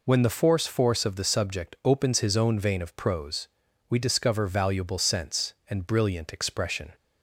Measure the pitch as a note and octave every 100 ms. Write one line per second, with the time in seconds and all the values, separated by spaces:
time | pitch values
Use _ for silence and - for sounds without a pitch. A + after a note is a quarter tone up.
0 | - B2+ A#2+ - E3 E3 - - A#2+ A#2
1 | A2 G2 F#2+ A2+ G2+ F#2+ E2+ - B2+ C3+
2 | C3+ A#2+ G#2+ A2 A2+ A2 G2+ F#2 E2+ -
3 | A2 F2 D2 - - _ _ _ _ A#2+
4 | A#2+ - B2+ G#2+ G2+ G2+ F#2+ G2 F2+ F#2
5 | - F#2 D2+ - - _ _ G2+ F2+ A2
6 | G#2+ F2 E2 - - - F2 - D#2 -
7 | _ _